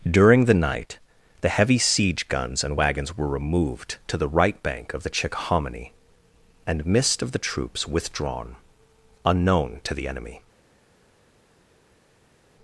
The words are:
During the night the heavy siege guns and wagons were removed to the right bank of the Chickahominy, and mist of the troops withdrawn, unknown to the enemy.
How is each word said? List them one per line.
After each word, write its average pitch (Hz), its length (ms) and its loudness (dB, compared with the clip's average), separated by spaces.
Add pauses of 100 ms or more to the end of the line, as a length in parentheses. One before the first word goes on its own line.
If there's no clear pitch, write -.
During 107 360 8
the 117 100 6
night 69 420 0 (440)
the - 80 2
heavy 120 280 4
siege 95 500 0
guns 64 360 -4
and 71 140 -4
wagons 71 440 -2
were 76 80 -2
removed 71 720 -2 (100)
to - 100 -6
the 80 120 -2
right 85 340 0
bank 65 320 -8
of - 80 -8
the - 80 -6
Chickahominy, 65 800 -4 (760)
and 76 200 -2
mist 107 340 2
of 123 120 -6
the 127 60 -4
troops - 500 -6
withdrawn, 64 680 -4 (680)
unknown 87 580 2
to - 120 -6
the 69 120 -6
enemy. 62 360 -10 (2250)